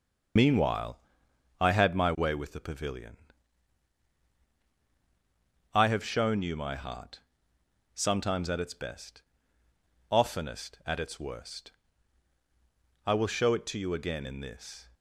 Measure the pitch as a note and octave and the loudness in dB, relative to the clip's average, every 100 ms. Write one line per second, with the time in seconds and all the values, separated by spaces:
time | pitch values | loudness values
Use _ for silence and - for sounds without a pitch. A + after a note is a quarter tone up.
0 | _ _ _ G#2+ C3+ B2 C#2 A1 A1+ A#1 | _ _ _ 6 6 6 4 0 -6 -12
1 | _ _ _ _ _ _ F#2 G2 G2 F#2 | _ _ _ _ _ _ 4 6 4 4
2 | F2 E2 D#2+ D2+ C#2+ D2+ - C#2+ D2+ B1+ | 0 2 0 0 -6 -10 -10 -8 -8 -8
3 | A1+ - _ _ _ _ _ _ _ _ | -14 -20 _ _ _ _ _ _ _ _
4 | _ _ _ _ _ _ _ _ _ _ | _ _ _ _ _ _ _ _ _ _
5 | _ _ _ _ _ _ _ G#2+ A2 A2 | _ _ _ _ _ _ _ 2 4 2
6 | - A#2+ A2 G#2+ F2 D#2 C#2+ C2+ C2 A#1+ | 0 0 2 2 -2 -4 -6 -6 -10 -12
7 | A#1 - _ _ _ _ _ _ _ - | -14 -20 _ _ _ _ _ _ _ -4
8 | - G2 G2+ F#2 F2 F2 F2 - A#1+ A#1 | 0 2 0 -2 -2 -2 -4 -6 -10 -10
9 | - - _ _ _ _ _ _ _ _ | -20 -20 _ _ _ _ _ _ _ _
10 | _ A2 A#2 F#2 D2 A1 - - - D#2+ | _ 4 4 -2 -8 -10 -14 -12 -4 -4
11 | D#2 - C#2 A#1 - - - _ _ _ | -4 -8 -10 -10 -12 -16 -18 _ _ _
12 | _ _ _ _ _ _ _ _ _ _ | _ _ _ _ _ _ _ _ _ _
13 | - G#2+ A2 - A#2+ A#2 - A2 F#2 E2+ | 0 0 0 2 2 2 -2 -6 -4 -2
14 | E2+ D#2 C2+ C2+ C2+ A1+ - - - _ | -4 -6 -8 -10 -12 -14 -18 -18 -20 _